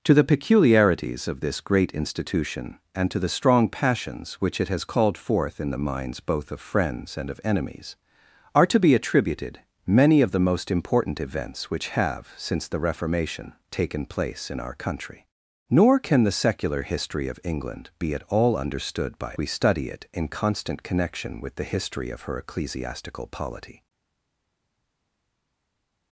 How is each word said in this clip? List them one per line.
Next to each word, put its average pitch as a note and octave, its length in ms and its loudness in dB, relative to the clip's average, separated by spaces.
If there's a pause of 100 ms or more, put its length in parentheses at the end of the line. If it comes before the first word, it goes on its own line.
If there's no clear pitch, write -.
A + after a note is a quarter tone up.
To D3 100 8
the C#3+ 80 6
peculiarities A2+ 1040 4
of C#2 140 -6
this C#2+ 200 -4
great F#2+ 320 2
institution, D2+ 840 -4 (160)
and F#2 160 0
to G#2 80 -4
the F2 100 0
strong A#2+ 400 2
passions - 680 -4
which - 260 -2
it F#2 80 0
has F2+ 160 -4
called A2 320 0
forth E2 420 -2
in C#2+ 120 -2
the C2 140 -2
minds C2 360 -4
both D2+ 320 -4
of C#2+ 80 -10
friends D2 560 -4
and C#2 120 -6
of C2+ 140 -10
enemies, F#2+ 540 -4 (580)
are D#3+ 120 6
to A3+ 120 2
be E3 160 6
attributed D#2+ 640 0 (260)
many C#3+ 360 6
of G#2 100 4
the F#2 80 0
most F2+ 320 2
important F2+ 480 0
events C#2 500 -8
which D#2+ 200 -6
have, E2 480 -2
since - 320 -6
the E2 100 -4
Reformation, E2 760 -4 (160)
taken D2+ 340 -4
place - 460 -6
in C2 100 -6
our B1 140 -10
country; - 520 -10 (420)
nor A3+ 300 6
can C3 240 4
the G2+ 80 4
secular D2+ 520 -2
history D2 440 -4
of C2 160 -8
England C#2 560 -6
be D#2 160 -2
at C#2 140 -6
all A2 280 2
understood C2+ 640 -6
by A#1 200 -8
we D2+ 80 -2
study D#2 440 0
it - 220 -14
in E2 140 -2
constant - 560 -4
connection - 580 -4
with C2+ 140 -10
the - 80 -8
history C#2 480 -6
of A#1 120 -10
her C#2 140 -6
ecclesiastical B1 920 -8
polity. - 560 -12 (2250)